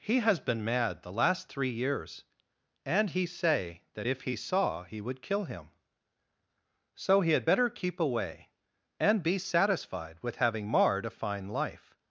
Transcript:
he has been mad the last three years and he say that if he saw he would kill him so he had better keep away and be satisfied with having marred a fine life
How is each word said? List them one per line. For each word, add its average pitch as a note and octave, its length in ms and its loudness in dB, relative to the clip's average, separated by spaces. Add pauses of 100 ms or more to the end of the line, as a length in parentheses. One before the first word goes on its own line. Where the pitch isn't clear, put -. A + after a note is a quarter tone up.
he A#3+ 180 2
has G3+ 180 2
been A#2 260 -2
mad A2+ 380 0
the G2 100 -10
last C#3 340 0
three C3+ 220 -4
years A#2+ 540 -4 (600)
and F3+ 280 -2
he F3 160 0
say G2+ 560 0 (100)
that G#2+ 140 -4
if B2+ 160 0
he A#2 160 -2
saw F#2 480 -2
he G#2+ 160 -8
would B2+ 200 -6
kill G3+ 220 -2
him F#2 280 -8 (1200)
so G3 240 4
he E3 120 2
had B2+ 160 2
better A#3 260 4
keep - 280 -4
away A2+ 520 -2 (500)
and F#3+ 220 4
be F#3 160 0
satisfied A#2+ 840 -2
with A#2+ 140 -4
having A2 340 0
marred A2+ 380 2
a A2+ 40 -4
fine G2+ 380 -4
life A2+ 480 -6 (140)